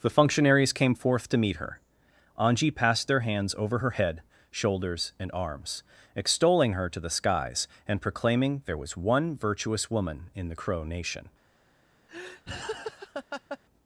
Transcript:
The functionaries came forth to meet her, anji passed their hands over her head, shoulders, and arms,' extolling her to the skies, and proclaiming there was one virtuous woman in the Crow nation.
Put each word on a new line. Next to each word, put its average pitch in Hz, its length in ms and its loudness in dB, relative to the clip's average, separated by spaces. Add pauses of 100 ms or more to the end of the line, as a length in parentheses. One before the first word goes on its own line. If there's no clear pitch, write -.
The 120 80 2
functionaries 139 640 6
came 127 220 4
forth 127 340 0
to 131 80 2
meet 104 200 2
her, - 220 -10 (580)
anji 120 360 4
passed 117 340 0
their 135 120 2
hands 104 360 -2
over 107 240 -2
her 123 140 -2
head, 82 300 0 (280)
shoulders, 92 680 -2
and 95 140 -6
arms,' 80 500 -8 (320)
extolling 156 560 2
her 92 160 -2
to 85 140 -8
the 82 80 -6
skies, 76 580 -2 (180)
and 104 140 -2
proclaiming 127 640 0
there 82 140 -4
was 69 180 -10
one 127 400 0
virtuous 107 540 -4
woman 87 440 -4
in 90 140 -6
the 82 80 -8
Crow 85 300 -4
nation. 82 460 -8 (2500)